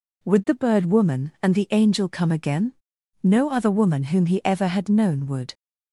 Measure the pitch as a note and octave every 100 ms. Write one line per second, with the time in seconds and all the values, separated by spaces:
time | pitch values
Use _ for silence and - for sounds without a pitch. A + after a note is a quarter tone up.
0 | _ _ - G3+ G3 B3 B3 G#3+ F3+ A3
1 | F#3 C3 C#3+ _ F#3+ F#3 G3 G#3+ G#3+ G3+
2 | F#3+ - E3+ D#3+ D#3 C#3+ A#3 _ _ _
3 | _ _ F#3 A3 C#4+ C4 G#3+ G3 G3+ C#3+
4 | C#3 F#3 E3+ F#3 F#3+ F#3+ F#3 F#3+ F#3+ G#3
5 | G#3 C#3 C#3 C3+ B2+ - _ _ _